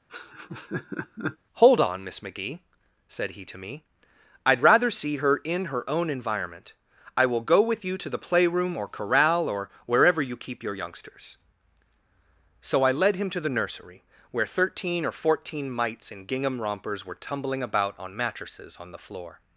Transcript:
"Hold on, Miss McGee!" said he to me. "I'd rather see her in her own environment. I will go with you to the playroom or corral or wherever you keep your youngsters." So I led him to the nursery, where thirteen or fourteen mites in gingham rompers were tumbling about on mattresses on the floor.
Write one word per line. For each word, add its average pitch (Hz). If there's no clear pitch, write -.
"Hold 233
on, 95
Miss 92
McGee!" 104
said 98
he 98
to -
me. 104
"I'd 127
rather 220
see 147
her 143
in 175
her 135
own 165
environment. 104
I 131
will 120
go 156
with 226
you 185
to 147
the 123
playroom 175
or 101
corral 147
or 101
wherever 151
you 123
keep -
your 104
youngsters." -
So 135
I 131
led 180
him 190
to 175
the 151
nursery, 98
where 113
thirteen 175
or 113
fourteen 151
mites 117
in 98
gingham 131
rompers 104
were 90
tumbling 135
about 104
on 95
mattresses 98
on 90
the 87
floor. 87